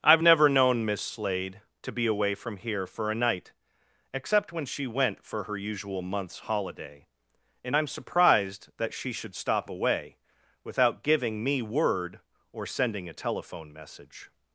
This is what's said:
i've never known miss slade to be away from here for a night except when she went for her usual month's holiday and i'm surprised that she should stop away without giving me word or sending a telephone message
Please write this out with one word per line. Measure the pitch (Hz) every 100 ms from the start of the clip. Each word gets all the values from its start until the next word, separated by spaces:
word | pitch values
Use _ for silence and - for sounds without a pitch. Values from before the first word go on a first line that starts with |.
i've | - 160
never | 170 160 151
known | 139 127 120
miss | 110 104
slade | - - 104 92 95 95 _ _
to | -
be | 107 113
away | 104 101
from | 101 120
here | 98 117 101 92
for | - 107
a |
night | 110 120 95 - _ _ _ _ _ _
except | 135 - 208 202
when | 170
she | 135 - 131
went | 113 127 95
for | - 110
her | 101 104
usual | 101 104 101 95
month's | 90 101 92 -
holiday | - 107 92 78 73 73 _ _ _ _ _ _
and | 127
i'm | 143 151
surprised | - - 175 175 113 98 101 - _
that | 113
she | - 127
should | 123 110
stop | - - 107 104
away | 90 123 95 73 _ _ _ _ _
without | 110 107 123 101
giving | 147 156 123 110
me | 123 139
word | 110 127 160 98 87 92 _ _ _
or | 117 101
sending | - 123 101 87
a |
telephone | - 123 104 - 87 78
message | 76 78 - 71 - - _ _